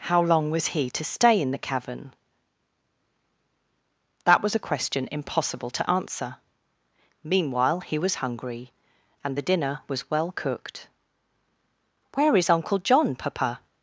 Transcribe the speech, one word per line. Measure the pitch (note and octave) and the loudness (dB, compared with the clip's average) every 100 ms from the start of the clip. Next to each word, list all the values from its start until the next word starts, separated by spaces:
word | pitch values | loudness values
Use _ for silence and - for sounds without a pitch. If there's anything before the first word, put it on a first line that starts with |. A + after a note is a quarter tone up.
How | - F3 | 2 2
long | E3+ E3 D3+ | 4 2 2
was | D#3+ - | -2 -2
he | D#3+ B2+ | -2 -2
to | - | -4
stay | D#3 - A#3+ G#3+ | -8 4 4 6
in | C3 | 0
the | C3 | -4
cavern? | - C3 B2 B2 C3+ _ _ _ _ _ _ _ _ _ _ _ _ _ _ _ _ _ _ _ _ _ | -4 -4 -4 -12 -14 _ _ _ _ _ _ _ _ _ _ _ _ _ _ _ _ _ _ _ _ _
That | - F3 | 4 4
was | G#3 | 4
a | - | -2
question | - C#3+ - C3+ B2+ | -2 -4 -2 -4 -4
impossible | D3+ - - - B2+ B2 | -6 -4 -2 -2 -6 -8
to | - - | -4 0
answer. | F#3 - - B2 B2 _ _ _ _ _ _ _ _ | 0 -2 -8 -8 -10 _ _ _ _ _ _ _ _
Meanwhile | D3+ F#3 D3+ B2 B2+ F3+ | -2 0 0 2 2 0
he | - D3+ | -2 -2
was | D#3 | -2
hungry | - B2+ A#2+ B2+ A#2+ B2+ _ _ _ _ _ | -2 -4 -4 -8 -10 -12 _ _ _ _ _
and | C#3 | -4
the | C3+ | -2
dinner | C3+ F#3 C#3 C#3+ - | 0 2 2 -4 -4
was | C3+ - | -6 -2
well | D#3 E3+ | -2 -2
cooked. | - C#3+ - - - - _ _ _ _ _ _ _ _ _ _ _ _ | -4 -4 -4 -8 -18 -20 _ _ _ _ _ _ _ _ _ _ _ _
"Where | - D4+ A3 | 2 4 4
is | F3 | 4
Uncle | E3+ D#3+ G3 | 2 2 -2
John, | - C4+ C4 | 4 4 4
papa?" | B2+ C#3+ - B2+ A#2+ _ _ | -2 -6 -2 -2 -2 _ _